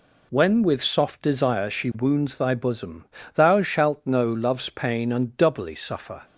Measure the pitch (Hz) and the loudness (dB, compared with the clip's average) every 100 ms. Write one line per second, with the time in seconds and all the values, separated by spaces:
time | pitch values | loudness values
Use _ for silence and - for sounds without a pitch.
0 | _ _ _ 123 180 226 190 135 - - | _ _ _ 2 2 4 2 2 0 0
1 | 147 - 151 135 135 110 104 - 127 110 | 0 0 -2 0 0 0 -2 -4 -6 -2
2 | 131 147 143 - 127 123 127 117 90 82 | 0 0 -2 -2 -2 0 -2 -4 -10 -14
3 | - - - - 160 202 185 - 151 143 | -20 -20 -6 4 6 6 2 0 0 0
4 | - 127 117 113 120 127 - - 127 117 | -2 0 0 0 -2 -2 -6 -6 -4 -2
5 | 120 120 123 - 165 131 85 78 - 92 | -2 -2 -2 2 2 2 -10 -10 -10 -10
6 | - 85 - | -12 -16 -16